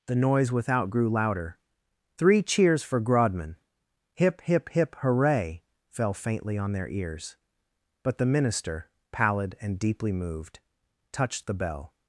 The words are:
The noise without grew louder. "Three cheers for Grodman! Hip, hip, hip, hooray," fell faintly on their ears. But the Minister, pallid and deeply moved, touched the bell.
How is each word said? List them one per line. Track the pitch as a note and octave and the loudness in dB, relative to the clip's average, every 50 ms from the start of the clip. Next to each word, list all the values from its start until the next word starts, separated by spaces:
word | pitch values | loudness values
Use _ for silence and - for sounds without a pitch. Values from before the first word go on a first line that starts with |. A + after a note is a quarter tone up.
| _ | _
The | - B2 | -2 0
noise | B2 B2+ C3+ C3+ C3+ C3+ A#2+ | 2 2 4 4 2 2 2
without | B2 A#2+ A2 - B2+ B2+ G2+ F#2+ | 0 -2 0 0 0 0 0 0
grew | G#2 A#2+ A#2 A2 | 0 0 2 2
louder. | A2+ A2 A2 A2 G2+ F2+ E2 E2 - _ _ _ _ _ _ _ _ _ _ _ _ | 2 0 0 0 -2 -2 -6 -8 -10 _ _ _ _ _ _ _ _ _ _ _ _
"Three | - D#3+ F#3 G#3 G#3+ F#3 | 2 6 6 6 6 2
cheers | - - - F#3+ E3+ D#3+ D3 - | 0 2 4 6 6 4 2 0
for | - C3 A#2+ | -2 -2 0
Grodman! | A2 A#2+ B2 A#2+ A#2+ A2 F#2 F2+ D#2+ D#2+ E2 _ _ _ _ _ _ _ _ _ _ _ _ | 2 4 4 4 4 4 0 -4 -8 -8 -14 _ _ _ _ _ _ _ _ _ _ _ _
Hip, | - F3 F#3 F3 - | 0 0 0 0 -2
hip, | - - F3 E3 - | -2 0 0 0 0
hip, | - - E3 D#3+ - - - | -2 0 0 0 0 -4 -4
hooray," | - C3 B2 B2 C#3 D3 D3 A#2+ F2+ D#2+ D#2+ E2 _ _ _ _ _ _ | 0 0 2 4 4 2 2 2 0 -4 -8 -12 _ _ _ _ _ _
fell | - - A#2 G2+ G2 | -6 -4 -2 -2 -2
faintly | - - A2+ A2 - - G#2+ G#2 | -4 -4 -4 -4 -4 -4 -4 -4
on | G2+ G2+ G2+ | -2 -2 -2
their | G2+ F#2+ F#2 | -4 -4 -6
ears. | A#1 D#2+ G2+ F#2 E2 D#2+ D#2+ - - - _ _ _ _ _ _ _ _ _ _ _ _ _ _ | -6 -6 -6 -6 -6 -8 -10 -12 -16 -18 _ _ _ _ _ _ _ _ _ _ _ _ _ _
But | C3 A#2+ | -6 -2
the | - B2 | 0 0
Minister, | B2+ C3+ D3 C#3+ A#2+ G2+ - - E2+ D#2+ D#2+ - _ _ _ _ _ | 2 2 2 2 0 -2 -4 -6 -6 -8 -8 -10 _ _ _ _ _
pallid | - - A#2 G#2 G#2 G2+ G2 F#2+ - _ | -2 0 0 2 2 0 -4 -6 -8 _
and | G#2+ G2+ G2 | -6 -6 -4
deeply | F#2 G#2+ G#2+ G#2+ _ A2 G#2+ | -2 -2 -2 -2 _ -4 -4
moved, | F#2+ F2+ F2+ E2+ D#2+ D#2+ D#2 - - - _ _ _ _ _ _ _ _ _ _ | -4 -4 -4 -6 -8 -8 -10 -14 -18 -20 _ _ _ _ _ _ _ _ _ _
touched | - - C3+ A#2+ - - _ | -4 -4 -4 -4 -4 -10 _
the | - G#2 | -8 -6
bell. | F#2 F#2+ E2+ D#2 C#2+ C#2 - _ _ _ | -4 -4 -6 -6 -8 -12 -16 _ _ _